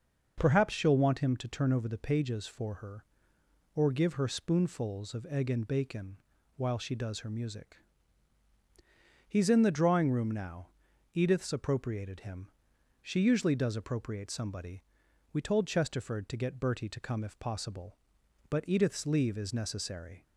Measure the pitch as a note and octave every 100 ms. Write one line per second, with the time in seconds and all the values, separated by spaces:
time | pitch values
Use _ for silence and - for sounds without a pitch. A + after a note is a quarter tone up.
0 | _ _ _ - D#3 F3 G#3+ - D#3+ C3+
1 | C#3 C3 C3+ B2 B2 - C3+ B2+ A2+ A2
2 | - D3 C3 A2+ - - A2 G2+ G2+ G#2
3 | _ _ _ _ _ _ _ - D3+ C3
4 | E3+ C#3 C3 - - E3+ F3+ - A2+ G2
5 | G#2 A#2 A#2 C#3+ C3 A#2+ G#2+ C#3 C3+ A2
6 | F#2+ G2 _ _ _ - B2+ A#2+ - A#2+
7 | A#2 G#2+ A2 A2 A#2 G#2 - - _ _
8 | _ _ _ _ _ _ _ _ _ _
9 | _ _ _ G#3 F#3+ A#3 A3 C#3+ E3+ F3
10 | D3+ B2 A2+ G#2+ F#2 E2+ F2 _ _ _
11 | _ E3+ F3 F#3 - C#3+ - C3+ - G#2+
12 | G2 F#2+ G#2 F2+ F#2+ _ _ _ _ _
13 | - F#3 G#3 A#3 F3+ C3+ B2+ A2 - A#2
14 | - G#2 G2+ - G#2+ F#2+ F2 F#2+ _ _
15 | _ _ _ D3+ - G#3+ F#3 F3+ D3 C3
16 | - G#2+ G#2 A#2 B2+ B2+ C3 A#2+ G#2+ -
17 | - A2+ G#2+ - A#2+ A2 - G2 F2+ _
18 | _ _ _ _ _ D3+ E3 F#3+ G3 -
19 | D3 D3+ B2 G#2+ G2+ A2+ G#2+ G#2 - F#2
20 | E2+ E2 _